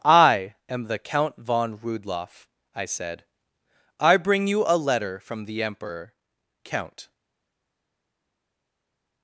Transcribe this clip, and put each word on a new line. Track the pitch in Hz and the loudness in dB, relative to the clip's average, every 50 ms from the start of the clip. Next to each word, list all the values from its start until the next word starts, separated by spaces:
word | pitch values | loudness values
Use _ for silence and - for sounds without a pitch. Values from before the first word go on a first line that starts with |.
| - | 6
"I | 151 165 170 165 139 117 101 95 101 - _ _ | 6 8 8 8 8 6 2 -2 -8 -14 _ _
am | _ 127 123 117 | _ -8 -8 -4
the | 107 113 | -4 -6
Count | 104 _ - - 147 151 151 - | -6 _ -4 -2 0 0 -2 -4
von | - 120 120 120 117 117 113 107 | -10 -4 -2 0 0 0 -4 -6
Rudloff," | 104 110 117 113 110 101 101 90 87 87 - - - - _ _ _ _ _ _ | -8 -8 -6 -6 -6 -6 -6 -6 -6 -6 -10 -16 -20 -20 _ _ _ _ _ _
I | 120 - | -10 -8
said. | 90 - - 90 85 85 82 _ _ _ _ _ _ _ _ _ _ _ _ _ _ _ - | -8 -8 -8 -8 -8 -8 -10 _ _ _ _ _ _ _ _ _ _ _ _ _ _ _ 2
"I | 147 160 185 | 4 4 4
bring | 190 165 196 202 196 202 | 4 4 0 0 0 0
you | 202 202 214 - | -2 -2 0 2
a | - 170 | 2 0
letter | 170 147 139 127 117 104 95 92 95 | 0 2 0 0 0 -2 -4 -8 -10
from | _ - 117 110 107 | _ -10 -10 -8 -8
the | 101 110 110 | -8 -6 -4
Emperor, | 110 110 101 _ 107 104 85 85 85 113 _ _ _ _ _ _ _ _ _ _ _ | -4 -4 -6 _ -10 -10 -10 -10 -12 -16 _ _ _ _ _ _ _ _ _ _ _
count." | - - 117 87 - _ - - _ _ _ _ _ _ _ _ _ _ _ _ _ _ _ _ _ _ _ _ _ _ _ _ _ _ _ _ _ _ _ _ _ _ _ _ _ _ _ _ _ _ _ | -8 -6 -6 -6 -8 _ -20 -20 _ _ _ _ _ _ _ _ _ _ _ _ _ _ _ _ _ _ _ _ _ _ _ _ _ _ _ _ _ _ _ _ _ _ _ _ _ _ _ _ _ _ _